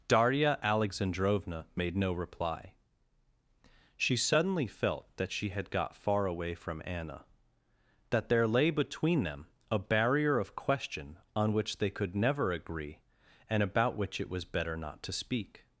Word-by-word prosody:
Darya 135 +6 +5
Alexandrovna 95 -5 0
made 90 0 -1
no 95 -2 +1
reply. 85 -2 -5 1.2
She 125 - +3
suddenly 155 +4 +3
felt - - -2
that - - -3
she 105 - -2
had 100 -1 -5
got - - -2
far 100 -1 +1
away 85 -2 -3
from 85 -2 -8
Anna; 80 -7 -7 0.8
that - - +1
there 115 -1 +5
lay 125 +9 +5
between 155 0 +1
them 75 -1 -6 0.2
a 110 - +2
barrier 125 +8 +3
of 100 0 -5
question 80 - -3 0.2
on 105 0 +2
which 105 0 0
they 105 - +1
could 100 -1 -4
never 125 +2 +2
agree, 75 -3 -7 0.5
and 110 -1 +3
about 105 +4 +2
which 100 -2 -3
it - - -5
was 90 -1 -4
better 85 -2 -3
not 75 -2 -9
to - - -6
speak. 115 -7 -4
100 Hz, 150 wpm, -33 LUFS, 85-115 Hz, 1.2 s, Darya